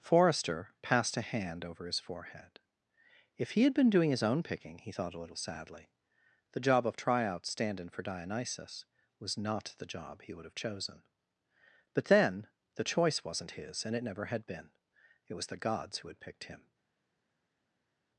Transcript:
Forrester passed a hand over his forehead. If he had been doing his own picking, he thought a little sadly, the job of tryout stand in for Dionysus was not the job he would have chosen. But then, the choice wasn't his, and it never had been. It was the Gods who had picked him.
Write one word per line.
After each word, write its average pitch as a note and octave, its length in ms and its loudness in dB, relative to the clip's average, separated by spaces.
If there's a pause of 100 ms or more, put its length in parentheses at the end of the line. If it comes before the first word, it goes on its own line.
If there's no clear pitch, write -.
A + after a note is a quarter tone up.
Forrester D#3+ 800 4
passed - 340 2
a A#2+ 60 0
hand F2+ 420 -4
over E2+ 220 -10
his F2 140 -4
forehead. - 600 -12 (800)
If A#2+ 140 -2
he G#3+ 120 6
had C#4 100 6
been B3+ 180 8
doing E3+ 180 8
his B2+ 140 4
own A#2+ 180 4
picking, E2 380 -8
he - 120 -12
thought F2+ 240 -6
a E2+ 60 -10
little E2+ 160 -10
sadly, D#2+ 540 -10 (640)
the B2+ 80 -4
job B2 260 4
of G#2+ 80 -2
tryout A2+ 500 0
stand G#2 360 -4
in F2 80 -10
for - 120 -10
Dionysus F#2+ 840 -8 (340)
was G#2 180 -6
not G#2+ 400 -4
the - 80 -10
job D2+ 380 -12
he G2+ 100 -14
would E2+ 120 -12
have D#2+ 100 -18
chosen. - 480 -8 (920)
But - 120 2
then, A2 420 6 (300)
the A2 80 -2
choice - 400 0
wasn't E2+ 260 -8
his, D#2 340 -10
and A2 100 -4
it A#2+ 100 -4
never G2+ 220 -6
had A2 200 -6
been. D#2+ 220 -12 (580)
It A2 80 -10
was F2 120 -8
the F#2+ 100 -10
Gods G2 420 -4
who - 80 -12
had - 140 -14
picked - 240 -14
him. - 240 -18 (1500)